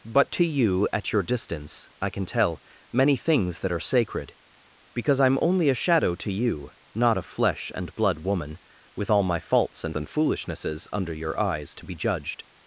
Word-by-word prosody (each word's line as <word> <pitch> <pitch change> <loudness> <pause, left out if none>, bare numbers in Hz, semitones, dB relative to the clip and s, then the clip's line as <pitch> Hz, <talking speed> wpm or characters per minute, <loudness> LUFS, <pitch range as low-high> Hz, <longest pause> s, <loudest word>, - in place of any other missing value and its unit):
But 115 +5 +3
to 175 - +3
you 115 - +2
at 105 - -2
your 105 -2 +3
distance 85 -9 -1
I - - 0
can 95 - -5
tell - - 0 0.3
many 135 +3 +4
things 110 - +1
that 95 - -2
are 85 - -1
sacred, 120 0 0 0.6
because 135 +3 +1
I'm 135 0 +5
only 170 -3 +3
a 135 - +3
shadow 160 - +3
to 100 - -4
you, 95 - -2 0.2
not 115 0 +3
a - - -1
flesh - - -1
and - - -6
blood - - +1
woman, 85 -4 -3 0.4
with 100 - -4
all 105 -2 +5
my 90 -3 0
faults - - +1
and 80 -1 -4
and 75 -1 -4
foolishnesses 90 - -1
under 90 -5 -3
your 80 0 -5
eyes 85 -9 -1
to - - -12
be - - -7
judged. - - -3
105 Hz, 190 wpm, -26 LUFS, 85-130 Hz, 0.6 s, I'm